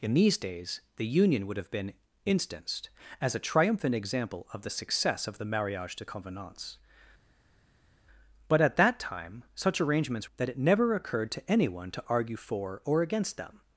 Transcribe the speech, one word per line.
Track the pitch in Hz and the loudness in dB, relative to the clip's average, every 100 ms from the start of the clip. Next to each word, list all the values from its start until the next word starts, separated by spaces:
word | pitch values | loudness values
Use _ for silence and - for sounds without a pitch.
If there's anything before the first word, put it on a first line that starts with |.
In | 110 | 4
these | 135 214 - | 6 6 4
days | 95 87 90 - _ | -4 -8 -10 -12 _
the | - | -6
union | 110 147 202 123 | 0 4 6 4
would | 98 101 | 0 -6
have | 90 | -4
been | 107 98 - _ _ | -4 -6 -10 _ _
instanced | - 98 - 82 - - - - - - | 0 0 0 -8 -8 -10 -12 -20 -20 -4
as | 131 | -2
a | 117 | -2
triumphant | - 160 185 220 139 | 2 4 4 2 0
example | 117 - 127 117 90 - | 0 -2 -4 -4 -8 -10
of | 104 | -10
the | 104 | -6
success | - - - 170 104 - | -8 -4 0 0 0 -6
of | 101 | -6
the | |
mariage | 107 110 101 98 90 | -2 0 0 -2 -6
de | - | -10
convenance, | 104 104 95 95 92 - - - _ - - - _ _ _ _ _ _ _ _ _ - - _ _ | -10 -10 -8 -10 -10 -12 -14 -14 _ -20 -20 -20 _ _ _ _ _ _ _ _ _ -20 -20 _ _
but | 156 | 4
at | 151 - | 4 6
that | 208 233 | 4 4
time | - 90 85 110 - - | -8 -8 -10 -14 -16 -2
such | 190 180 | -2 0
arrangements | 147 151 131 117 - - | 2 2 0 -4 -6 -4
that | 127 | -4
it | 127 | 0
never | 139 202 233 | 4 4 4
occurred | 208 - 117 110 | 0 -2 -2 -2
to | - - | -6 2
anyone | 220 135 87 90 | 4 4 0 -8
to | - - | -10 0
argue | 120 117 | 0 0
for | 113 - 107 98 95 | -6 -4 -4 -4 -6
or | - 156 | 0 0
against | 165 220 - - | 2 -2 -2 -6
them. | 92 - _ | -12 -14 _